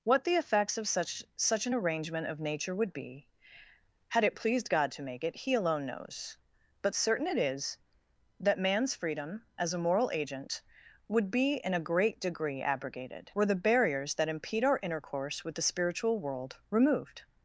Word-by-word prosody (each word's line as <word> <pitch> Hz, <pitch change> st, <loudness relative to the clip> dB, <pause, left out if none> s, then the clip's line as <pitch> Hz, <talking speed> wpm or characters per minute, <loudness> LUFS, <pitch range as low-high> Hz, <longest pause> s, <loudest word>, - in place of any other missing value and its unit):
What 260 Hz, +4 st, +5 dB
the 350 Hz, 0 st, +3 dB
effects 215 Hz, -9 st, +2 dB
of 220 Hz, -, -4 dB
such 175 Hz, -4 st, 0 dB
such 225 Hz, +1 st, +3 dB
an 250 Hz, -, +1 dB
arrangement 160 Hz, -7 st, -1 dB
of 160 Hz, -1 st, -6 dB
nature 150 Hz, +3 st, -3 dB
would 205 Hz, -1 st, -1 dB
be, 135 Hz, 0 st, -11 dB, 0.8 s
had 230 Hz, -1 st, +3 dB
it -, -, +3 dB
pleased 235 Hz, +1 st, 0 dB
God 145 Hz, -2 st, +3 dB
to 145 Hz, -, -9 dB
make 125 Hz, +2 st, -7 dB
it, 165 Hz, -, -2 dB
he 265 Hz, -1 st, 0 dB
alone 160 Hz, -, +1 dB
knows; 125 Hz, -, -9 dB, 0.5 s
but 200 Hz, -, +2 dB
certain 225 Hz, +6 st, +2 dB
it 360 Hz, -, 0 dB
is, 135 Hz, 0 st, -1 dB, 0.6 s
that 200 Hz, 0 st, +3 dB
man's 200 Hz, +8 st, +2 dB
freedom, 165 Hz, +6 st, -5 dB
as 175 Hz, -1 st, 0 dB
a 180 Hz, -, -2 dB
moral 180 Hz, +8 st, +2 dB
agent, 140 Hz, -3 st, -4 dB, 0.5 s
would 210 Hz, -3 st, +1 dB
be 270 Hz, +2 st, +2 dB
in 185 Hz, -, -1 dB
a 175 Hz, -, +2 dB
great 180 Hz, +7 st, +2 dB
degree 155 Hz, -6 st, -3 dB
abrogated, 135 Hz, -2 st, -4 dB
were 210 Hz, +1 st, +3 dB
the 205 Hz, -1 st, +3 dB
barriers 180 Hz, -, +3 dB
that 155 Hz, 0 st, +1 dB
impede 220 Hz, +10 st, -1 dB
our 275 Hz, -1 st, +4 dB
intercourse 150 Hz, -5 st, -5 dB
with 165 Hz, -, -7 dB
the 165 Hz, -, -4 dB
spiritual 180 Hz, +7 st, +1 dB
world 130 Hz, -4 st, -7 dB
removed. 250 Hz, +8 st, +3 dB
180 Hz, 180 wpm, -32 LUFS, 150-225 Hz, 0.8 s, What